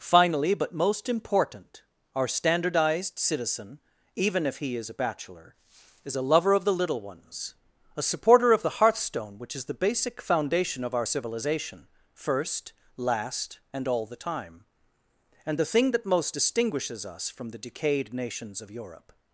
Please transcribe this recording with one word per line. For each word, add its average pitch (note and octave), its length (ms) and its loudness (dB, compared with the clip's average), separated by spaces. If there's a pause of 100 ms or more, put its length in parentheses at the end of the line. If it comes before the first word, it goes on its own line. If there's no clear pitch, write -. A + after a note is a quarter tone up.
"'Finally, F3 540 4
but D3+ 180 -4
most F3+ 340 0
important, G3+ 760 -2 (320)
our C3 120 2
Standardized E3+ 920 0
Citizen, A#2+ 600 -2 (360)
even F3+ 320 0
if C3 100 -2
he C3 180 -4
is A2+ 140 -6
a A2 60 -12
bachelor, G2+ 580 -6 (500)
is B2+ 120 -8
a C3 80 -2
lover E3 300 6
of F#3+ 120 2
the G3 80 2
Little E3+ 280 0
Ones, - 520 -12 (420)
a D3+ 60 -4
supporter A#3+ 500 6
of A3 120 4
the - 180 -2
hearthstone A2 560 0
which A#2 180 -10
is C3 100 -8
the C3+ 120 -6
basic A#3 420 -2
foundation D#3+ 640 0
of B2 120 -4
our A#2+ 100 0
civilization, A#2 880 -4 (260)
first, - 560 -4 (240)
last, B2 640 -4 (140)
and C3 160 -4
all A#2 180 -2
the A#2 100 -16
time, G2+ 460 -8 (840)
and D3+ 140 -2
the D#3 100 0
thing B3+ 220 4
that A#3 160 0
most F3+ 260 0
distinguishes C#3 760 -2
us E2+ 240 -8
from A#2 180 -10
the A2 100 -12
decayed B2+ 540 -2
nations A#2 480 -6
of G2+ 100 -16
Europe. G2+ 440 -14 (200)